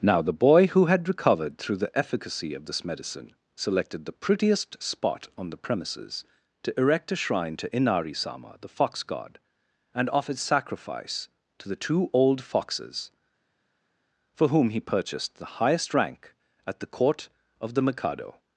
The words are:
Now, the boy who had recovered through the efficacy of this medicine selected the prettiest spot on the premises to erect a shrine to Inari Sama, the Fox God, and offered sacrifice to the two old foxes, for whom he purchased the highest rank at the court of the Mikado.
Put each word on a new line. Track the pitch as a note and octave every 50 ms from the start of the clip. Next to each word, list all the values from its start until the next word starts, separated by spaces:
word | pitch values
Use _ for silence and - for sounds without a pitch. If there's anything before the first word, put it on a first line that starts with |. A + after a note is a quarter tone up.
| -
Now, | G2+ F#2+ E2+ D#2+
the | - -
boy | - A#2+ C3+ D3+ E3+ F#3+
who | F3+ - F#3+ F3+
had | D#3 F#3 F#3 E3
recovered | F3 F#3 - - C#3+ G#2 D#2+ D#2 D2 - -
through | - - G#2
the | F#2 G2+ - -
efficacy | C3+ D3 - - - - - - - - D#2 C#2
of | C#2 D2+
this | D#2+ D#2 - -
medicine | F2 D#2+ C2+ C2+ - - - - - _ _ _ _ _
selected | - - A2 F#2+ F#2 F2+ _ - E2 D2+
the | - - _
prettiest | - - G3+ F#3+ G#3+ G#3+ G#3 - - _ - _
spot | - - - _ - G2 C#2 - - - _
on | - F#2+ E2+
the | E2
premises | - - - B2 F#2 D#2+ - - - A1 G1+ - - - _ _ _ _ _ _ _ -
to | - -
erect | - C3 C3+ D3+ E3 _ -
a | G3
shrine | E3+ - - B2 F#2 E2+ D#2+ D#2+
to | - - - -
Inari | B2+ C3+ A#2+ G2 F2 D#2+ D#2 C#2+
Sama, | - - - B2+ C3 B2 A2+ - -
the | -
Fox | G2 _ - C#3+ - - - -
God, | - E2+ B1 G1+ - - - _ _ _ _ _ _ _ _ _ _ _
and | A#2+ B2+ -
offered | - C#3+ C#3 - C#3 C3
sacrifice | - - D3 C#3 - - A2 - - - C2 A#1 - - - - - _ _ _ _ _ _ _
to | - G2
the | F#2+
two | - - - D3+ F3+ F#3 - -
old | B2+ C3 C3+ C3+ C3
foxes, | B2+ - - - - - - - A1+ A#1 - - - - _ _ _ _ _ _ _ _ _ _ _ _ _ _ _ _ _ _ _ _ _ _ _ _ _
for | - D#3+ C3+
whom | C#3 D#3+ C3 A2
he | G#2+ A2+
purchased | - - - G2 E2+ - D2 C#2+ - - _ -
the | E2 - - -
highest | A2+ C3 D#3+ E3 - - -
rank | C#3 G#2 C#2+ C2 _ - - _ _ _ _ _ _ _
at | - F#2+ _
the | -
court | _ - - B2 C#3 D#3 - - - _ _ _ _ _ _
of | A#2 A2+ A#2+
the | C3+
Mikado. | C3 C3+ B2+ - - E2 C#2+ B1 A1 - - _ _ _ _